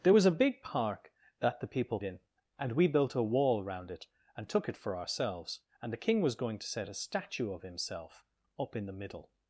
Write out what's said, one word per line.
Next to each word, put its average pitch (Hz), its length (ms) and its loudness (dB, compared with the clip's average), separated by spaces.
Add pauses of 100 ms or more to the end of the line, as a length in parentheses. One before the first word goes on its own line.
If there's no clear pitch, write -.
There 185 100 8
was 208 120 8
a 190 60 10
big 247 300 2
park 110 500 -2 (300)
that - 180 0
the - 80 -6
people 120 360 -2
in, 92 160 -6 (400)
and 139 140 -4
we 165 160 4
built 143 260 2
a 131 80 2
wall 117 400 2
round 92 280 -8
it - 180 -12 (280)
and 107 120 -10
took - 200 -2
it - 80 -6
for 98 200 -4
ourselves, 87 640 -6 (200)
and 120 120 -6
the 113 40 -6
King 220 240 0
was 143 140 2
going 113 240 -4
to - 80 -12
set 101 220 -6
a 98 60 -12
statue 131 580 -6
of 90 100 -10
himself 87 640 -10 (340)
up 139 160 -6
in 104 120 -4
the 98 60 -8
middle. 95 380 -10 (180)